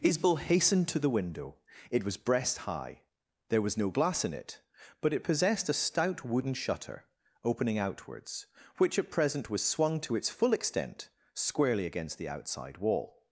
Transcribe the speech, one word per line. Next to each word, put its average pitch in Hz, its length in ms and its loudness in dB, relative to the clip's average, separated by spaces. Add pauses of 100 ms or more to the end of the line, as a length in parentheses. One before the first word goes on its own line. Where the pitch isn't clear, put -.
Isbel 175 360 4
hastened 175 520 4
to 160 100 -2
the 143 120 2
window. 82 460 -2 (340)
It 120 120 2
was 98 140 -2
breast 123 420 0
high. 69 440 -8 (460)
There 110 120 4
was 104 160 -2
no 101 140 0
glass 160 340 0
in 87 80 -4
it, - 300 -12 (360)
but 151 140 2
it 147 100 -2
possessed 180 460 2
a 147 40 0
stout - 520 -2
wooden 127 300 0
shutter, - 500 -4 (380)
opening 117 340 0
outwards, - 720 -6 (300)
which 185 200 4
at - 140 -2
present 143 400 0
was 104 120 0
swung 156 380 0
to 120 140 -2
its - 140 -2
full 240 240 2
extent - 580 -2 (240)
squarely 117 520 0
against 82 340 -6
the 80 100 -6
outside 69 500 -8
wall. 90 540 -2